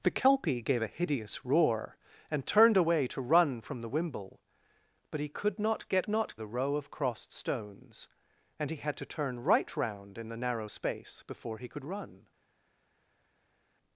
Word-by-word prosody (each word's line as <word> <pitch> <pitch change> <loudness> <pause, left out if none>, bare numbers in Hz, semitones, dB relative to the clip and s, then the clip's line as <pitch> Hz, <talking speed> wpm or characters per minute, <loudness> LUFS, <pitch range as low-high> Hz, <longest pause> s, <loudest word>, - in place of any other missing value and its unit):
The - - +4
kelpie 200 - +3
gave 125 -1 +2
a 115 - -3
hideous 145 -11 -2
roar, - - +2 0.3
and 150 -3 -1
turned 225 +1 +8
away 170 -6 +4
to 135 - -4
run 145 -2 +4
from 125 +1 -7
the 115 - -6
wimble. 145 - -3 0.7
But 155 - -3
he 150 0 -3
could 205 +7 -2
not 220 +1 0
get 185 -1 +2
not 215 - 0
the 110 -1 -7
row 130 +6 0
of 145 -1 -6
crossed 130 -6 -3
stones, 105 -6 -6 0.5
and 150 -1 -2
he 160 - -3
had 150 -1 -3
to - - -5
turn 130 -6 -4
right - - +3
round 100 -2 -4
in 115 -1 -7
the 115 - -7
narrow 120 -3 -2
space 105 - -5
before 110 -2 -7
he 125 - -8
could 145 +1 -9
run. 195 +7 -8
140 Hz, 170 wpm, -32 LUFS, 115-170 Hz, 0.7 s, turned